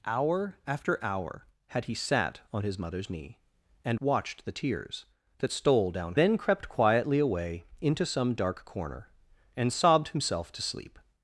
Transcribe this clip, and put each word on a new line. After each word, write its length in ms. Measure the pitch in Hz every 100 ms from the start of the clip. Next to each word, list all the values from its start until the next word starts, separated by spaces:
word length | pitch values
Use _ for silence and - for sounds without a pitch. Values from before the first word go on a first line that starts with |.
Hour 520 | 107 117 147 185 202 -
after 380 | - 143 - -
hour 420 | 110 98 85 - - _ _
had 180 | 123
he 80 | 117
sat 480 | 110 - 131 80 - _
on 120 | 107
his 160 | 104 95
mother's 300 | 85 90 98
knee, 300 | 87 71 - _ _ _ _
and 140 | 117 117
watched 460 | 135 127 - -
the 60 | -
tears 540 | - 143 85 - - - _ _ _
that 120 | 131
stole 400 | - 147 127 92
down 240 | 90 85 87
then 220 | 185 226
crept 300 | - 196 -
quietly 500 | - 110 113 147 143
away 460 | 143 87 85 85 - -
into 240 | 151 - 170
some 280 | - 123
dark 300 | 110 92 90
corner, 460 | - 98 76 64 - _ _ _ _ -
and 160 | 120
sobbed 380 | - 175 160 151
himself 420 | 151 - 85 85
to 100 | -
sleep. 360 | - - - - _ _